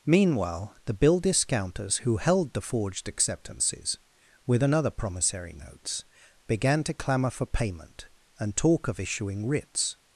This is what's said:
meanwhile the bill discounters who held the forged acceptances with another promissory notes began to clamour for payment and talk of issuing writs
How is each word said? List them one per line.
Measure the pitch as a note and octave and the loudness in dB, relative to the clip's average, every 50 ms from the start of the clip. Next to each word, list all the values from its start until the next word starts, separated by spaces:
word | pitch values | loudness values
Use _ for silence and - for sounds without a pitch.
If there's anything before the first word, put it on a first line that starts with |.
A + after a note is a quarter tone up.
| _ | _
meanwhile | D3 D#3+ G3 G3+ F3+ D3 G#2+ F2+ E2+ E2 E2+ G2+ - - - _ | 6 6 6 6 6 4 2 -2 -2 -4 -8 -8 -10 -12 -10 _
the | - A2 | -6 0
bill | - C#3+ D3 F3 F3+ | 4 4 6 6 4
discounters | F3 F#3+ F3 - - - C#3 A2 F#2+ F2+ - - G2 F#2 - | 2 2 2 2 0 2 -2 -2 -2 -4 -8 -8 -4 -4 -4
who | - - B2 A2+ | 0 2 0 0
held | G2+ - E3 F3+ G3 E3+ B2 - | 2 4 4 4 4 2 0 -4
the | G#2 | -6
forged | - - - A#2 G#2 G2 F#2 - - | -6 -2 -2 -2 -2 -4 -6 -8 -10
acceptances | G#2 - - - - F#2+ - _ - - - - - - - - - - - _ _ _ _ _ _ _ _ _ | -10 -2 -2 -2 -2 -2 -8 _ -16 -6 -2 -2 -2 -2 -4 -6 -8 -8 -8 _ _ _ _ _ _ _ _ _
with | - B2 A#2 C3+ | 0 2 2 4
another | C#3 D3 D#3+ D3 A#2 | 4 2 2 0 0
promissory | - - - G2+ F2 F2+ - - - F#2 F2 E2+ E2+ | -4 -4 -6 -6 -2 0 -2 -2 -2 -4 -12 -12 -14
notes | D#2+ - - - - _ - - - - _ _ _ - - _ _ _ | -14 -16 -16 -18 -14 _ -8 -8 -8 -10 _ _ _ -20 -20 _ _ _
began | - A2+ G2+ - C3 C#3+ D#3 D3 | -2 -2 0 2 2 2 2 0
to | - D#3 | -4 -6
clamour | - - - C3 C3 B2+ B2 | -4 -2 0 0 2 0 0
for | - - C3+ | -2 -4 -4
payment | - - - B2+ G#2 F2+ D#2+ D2+ - - - - - - _ _ _ _ - | -2 0 0 0 -2 -2 -8 -14 -18 -20 -20 -20 -20 -20 _ _ _ _ -6
and | A2 G#2+ G2+ | -6 -2 -2
talk | - - D#3+ E3+ D#3 - | 2 4 4 4 4 2
of | C#3 G#2+ - | -4 -4 -4
issuing | G2 - - - G#2+ G2 G2 G2+ G#2 | -6 -6 -4 -6 -4 -6 -4 -4 -4
writs | A#2+ D3 - - _ _ - - - - _ _ _ _ | -2 -2 -4 -4 _ _ -2 -2 -2 -4 _ _ _ _